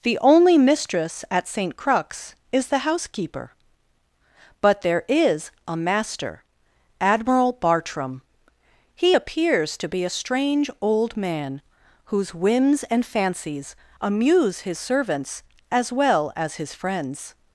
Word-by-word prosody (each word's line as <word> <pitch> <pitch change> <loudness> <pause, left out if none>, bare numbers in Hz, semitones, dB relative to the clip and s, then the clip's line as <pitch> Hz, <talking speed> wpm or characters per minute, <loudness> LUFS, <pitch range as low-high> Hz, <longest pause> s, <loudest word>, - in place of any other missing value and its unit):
The 235 -3 +1
only 335 +6 +8
mistress 255 - +2
at 180 -1 -1
Saint 195 -6 -5
Crux 270 -2 -2 0.2
is 260 0 +1
the 280 0 +1
housekeeper. 315 +5 -5 1.1
But 205 0 +4
there 170 -2 0
is 265 - +2 0.2
a 165 -1 -5
master, 200 +6 -3 0.6
Admiral 250 +6 +3
Bartram. 165 - -2 0.7
He 355 0 +4
appears 320 - +1
to - - -6
be 185 -1 -3
a 180 - -3
strange 280 +2 -1
old 220 +2 0
man, 150 -8 -5 0.4
whose 200 -3 -3
whims 250 - +2
and 235 +1 0
fancies 175 -10 -4 0.2
amuse 230 - +2
his 175 -5 -7
servants 250 - -3 0.3
as 245 0 0
well 245 - +2
as 160 -2 -5
his 155 -4 -9
friends. 165 -8 -7
210 Hz, 125 wpm, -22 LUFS, 170-260 Hz, 1.1 s, only